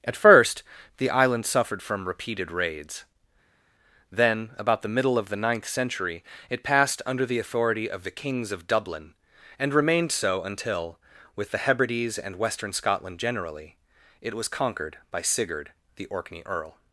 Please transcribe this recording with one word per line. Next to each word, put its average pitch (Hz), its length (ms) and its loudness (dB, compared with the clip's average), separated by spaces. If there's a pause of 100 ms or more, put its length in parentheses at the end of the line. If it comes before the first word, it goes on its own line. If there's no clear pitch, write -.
At 123 120 -4
first 185 480 8 (340)
the 131 120 0
island 127 360 2
suffered 113 360 0
from 98 260 -4
repeated 92 440 -6
raids, 80 540 -6 (1040)
then 110 460 2
about 110 260 2
the 107 60 -4
middle 127 300 2
of 98 100 -2
the 104 80 -4
ninth 113 300 -2
century 92 560 -4 (260)
it 123 140 -6
passed 139 420 4
under 131 200 0
the 120 140 0
authority 110 520 0
of 92 120 -10
the 92 140 -8
kings 127 340 -6
of 87 160 -8
Dublin 85 480 -2 (440)
and 139 140 0
remained 160 400 2
so 95 300 0
until, 92 540 -6 (380)
with 101 160 -6
the 104 60 -2
Hebrides 120 600 0
and 95 200 -10
Western 107 340 -4
Scotland 92 480 -2
generally, 82 580 -6 (440)
it 113 140 -8
was 113 140 -6
conquered 104 480 -4 (140)
by 87 100 -4
Sigurd 82 520 -4 (240)
the 98 100 -8
Orkney 87 380 -8
earl. 82 340 -6 (140)